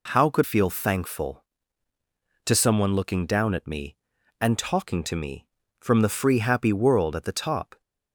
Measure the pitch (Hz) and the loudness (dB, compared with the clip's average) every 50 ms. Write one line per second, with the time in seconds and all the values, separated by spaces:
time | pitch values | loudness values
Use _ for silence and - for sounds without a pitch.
0 | _ - - 123 143 156 - - - - - 107 98 90 - - - 107 95 92 | _ 0 2 4 4 4 2 -2 -2 2 2 2 2 2 0 -2 0 0 0 0
1 | 87 - - - 76 69 67 - _ _ _ _ _ _ _ _ _ _ _ _ | -2 -6 -6 -6 -6 -6 -8 -12 _ _ _ _ _ _ _ _ _ _ _ _
2 | _ _ _ _ _ _ _ _ _ - 120 - - 120 110 107 101 98 98 98 | _ _ _ _ _ _ _ _ _ 0 2 2 4 2 2 2 2 2 0 -2
3 | 92 - 98 92 87 78 104 104 110 110 95 80 _ 80 78 73 71 71 _ _ | -2 -2 -4 -4 -2 0 0 0 0 0 -2 -4 _ -8 -10 -8 -10 -12 _ _
4 | _ _ _ _ _ _ _ _ 113 117 117 - - - - 175 - - - 87 | _ _ _ _ _ _ _ _ 0 0 0 0 -2 -2 -2 -4 -2 -2 -4 -4
5 | 78 - 90 82 76 71 67 - _ _ _ _ _ _ _ _ - - 120 113 | -4 -4 -6 -6 -6 -6 -10 -12 _ _ _ _ _ _ _ _ 0 2 4 4
6 | 107 104 - - - 135 131 120 107 123 123 117 - 110 101 98 113 135 131 104 | 4 2 0 0 2 2 2 2 2 0 0 2 2 0 0 2 2 2 4 2
7 | 85 80 76 82 - - - - - 156 156 101 - _ - _ _ _ _ _ | 0 0 -4 -4 -6 -6 -6 -6 -6 -4 -6 -6 -8 _ -18 _ _ _ _ _
8 | _ _ | _ _